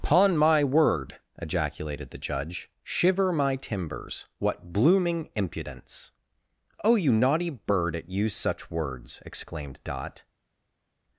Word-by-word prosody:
"'Pon 180 +2 +5
my 155 0 +5
word!" 135 - +2 0.2
ejaculated 75 -3 -3
the - - -10
judge. 75 +5 -5
"Shiver 185 +1 +3
my 140 -4 +1
timbers. 100 - -5
What 85 - -3
blooming 170 - +3
impudence!" 95 -6 -4 0.7
"Oh 230 +2 +6
you 160 - +3
naughty 140 +10 +3
bird 95 - -1
at 80 +2 -8
use 100 +2 0
such - - +1
words!" 65 -7 -4
exclaimed 70 -4 -1
Dot. - - -7
110 Hz, 120 wpm, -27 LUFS, -, 0.7 s, Oh